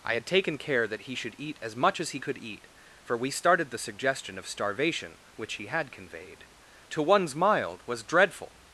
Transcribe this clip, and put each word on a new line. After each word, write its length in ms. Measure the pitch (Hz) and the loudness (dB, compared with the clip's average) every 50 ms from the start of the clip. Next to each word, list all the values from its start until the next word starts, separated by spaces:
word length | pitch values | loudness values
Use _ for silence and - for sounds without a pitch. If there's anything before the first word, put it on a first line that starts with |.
| - | 0
I 100 | - 117 | 2 0
had 100 | 117 117 | 0 0
taken 320 | - 175 190 190 180 156 | 4 2 4 4 2 -4
care 300 | 135 - 151 139 120 113 | -2 -2 0 2 2 2
that 140 | 101 110 104 | 0 -2 -8
he 140 | - - 127 | -6 -8 -8
should 200 | - - 117 - | -6 -6 -8 -8
eat 220 | - 143 156 147 - | -8 -10 -10 -8 -8
as 140 | 110 113 107 | -8 -8 -2
much 240 | 120 147 190 196 - | 2 2 2 2 2
as 120 | 165 - | -6 -4
he 80 | - | -6
could 200 | 135 - 147 131 | -6 -6 -6 -6
eat 300 | - - 113 101 - - - - - - - - - - | -6 -8 -12 -12 -14 -16 -20 -20 -20 -20 -20 -20 -20 -4
for 140 | - 127 | -4 -2
we 140 | 117 123 135 | 0 0 -2
started 400 | - - - 175 180 175 160 127 | -2 2 4 4 4 4 2 -4
the 60 | 117 | -6
suggestion 600 | 110 - - 104 101 127 135 135 - - - 95 | -8 -8 -8 -6 0 0 0 0 0 -6 -10 -10
of 80 | 95 90 | -10 -10
starvation 720 | - - - 110 104 101 107 147 165 156 - 98 82 82 - - - - | -10 -6 -2 -2 -2 0 0 0 0 0 -2 -8 -10 -14 -18 -20 -18 -10
which 180 | - 113 - - | -10 -8 -8 -6
he 100 | - 104 | -10 -8
had 260 | 101 143 165 151 127 | -4 -4 -4 -4 -6
conveyed 540 | - - 95 85 85 80 90 92 85 - - - - - - - - - - - | -10 -16 -14 -12 -12 -14 -12 -14 -18 -20 -20 -20 -20 -20 -20 -20 -20 -20 -16 -6
to 120 | - 160 | -2 0
one's 340 | 147 156 202 208 185 156 127 | 6 6 6 6 6 2 0
mild 480 | 156 180 208 208 156 104 85 87 - - | 2 4 4 4 4 2 -2 -6 -8 -6
was 180 | - 120 113 113 | -6 -6 -6 -4
dreadful! 560 | - 156 175 196 180 - - - - - - - - | 2 6 6 6 6 4 -12 -14 -14 -14 -20 -20 -20